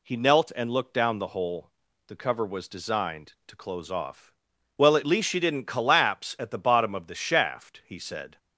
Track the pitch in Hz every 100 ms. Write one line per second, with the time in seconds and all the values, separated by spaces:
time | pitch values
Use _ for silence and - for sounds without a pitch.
0 | _ 120 131 151 160 - 117 123 123 123
1 | 117 107 95 95 87 87 - _ _ _
2 | _ 104 131 117 104 95 - 95 85 107
3 | 90 78 76 _ - - 101 87 78 90
4 | 67 - _ _ _ _ _ - 147 151
5 | 143 202 196 180 170 143 104 120 120 165
6 | 120 98 - - 117 107 123 120 110 98
7 | 82 85 - 160 90 64 - - _ 90
8 | - 80 67 _ _